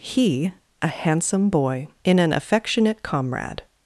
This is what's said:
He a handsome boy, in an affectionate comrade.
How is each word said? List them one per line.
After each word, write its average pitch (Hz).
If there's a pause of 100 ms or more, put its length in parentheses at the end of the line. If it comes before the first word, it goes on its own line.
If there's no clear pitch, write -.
He 185 (300)
a 165
handsome 170
boy, 131 (160)
in 185
an 170
affectionate 220
comrade. 127 (240)